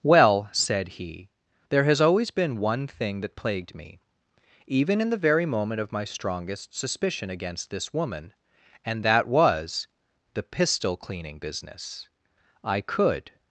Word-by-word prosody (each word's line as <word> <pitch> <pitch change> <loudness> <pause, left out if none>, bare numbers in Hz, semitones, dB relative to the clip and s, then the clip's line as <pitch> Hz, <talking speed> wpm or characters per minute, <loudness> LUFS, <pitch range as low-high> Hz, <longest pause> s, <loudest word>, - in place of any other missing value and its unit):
"Well," 105 -10 +8
said 95 -3 0
he, 90 +2 -12 0.4
"there 140 0 +4
has 150 +1 +4
always 190 +9 +5
been 170 -11 -1
one 110 +6 -1
thing 105 -7 -5
that 105 - -8
plagued 95 -6 -5
me, - - -17 0.6
even 140 +10 +2
in 225 +1 0
the 230 -4 -2
very 155 +2 +5
moment 110 -6 -2
of 105 -1 -5
my 105 0 -4
strongest 95 0 -7
suspicion 135 - -3
against 90 -1 -7
this - - -6
woman, - - -5 0.5
and 115 -1 -4
that 110 +2 +5
was, 105 - +3 0.5
the - - -4
pistol 165 - 0
cleaning 85 -6 -11
business. 75 0 -9 0.6
I - - -1
could - - 0
110 Hz, 145 wpm, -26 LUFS, 95-150 Hz, 0.6 s, Well